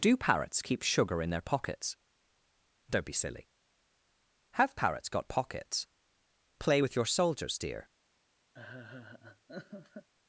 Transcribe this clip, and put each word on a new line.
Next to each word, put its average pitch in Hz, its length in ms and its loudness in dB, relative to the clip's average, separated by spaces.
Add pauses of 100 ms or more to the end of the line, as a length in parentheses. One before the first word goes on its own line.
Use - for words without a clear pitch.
'Do 247 160 8
parrots - 460 0
keep - 180 -2
sugar 90 400 2
in 82 80 0
their 85 160 -2
pockets?' - 500 -4 (920)
'Don't 98 160 0
be - 80 -10
silly.' 60 340 -6 (1040)
'Have 269 220 2
parrots - 360 0
got - 180 -2
pockets?' - 600 -4 (720)
'Play 143 220 4
with 135 160 2
your 120 100 4
soldiers, - 520 0
dear.' 60 300 -6 (2500)